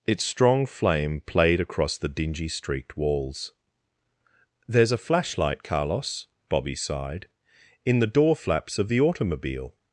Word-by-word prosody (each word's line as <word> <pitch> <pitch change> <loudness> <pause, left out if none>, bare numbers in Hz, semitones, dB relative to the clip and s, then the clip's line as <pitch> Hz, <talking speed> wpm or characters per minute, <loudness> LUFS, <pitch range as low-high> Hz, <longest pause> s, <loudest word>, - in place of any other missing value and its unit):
Its - - +1
strong 130 +2 +4
flame 75 - 0
played 85 0 +4
across 90 - -1
the - - -4
dingy, 80 +2 -4
streaked 70 -4 -6
walls. 70 -3 -3 1.2
"There's 115 0 +5
a 120 - +2
flashlight, 170 +6 0
Carlos," 75 -2 -3 0.2
Bobby 70 -2 -1
sighed, 70 -1 -6 0.6
"in 125 -1 +3
the 115 - +4
door 150 +7 +4
flaps 155 - -2
of 105 +2 -1
the 120 +2 +2
automobile." 75 - -1
85 Hz, 135 wpm, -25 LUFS, 75-125 Hz, 1.2 s, There's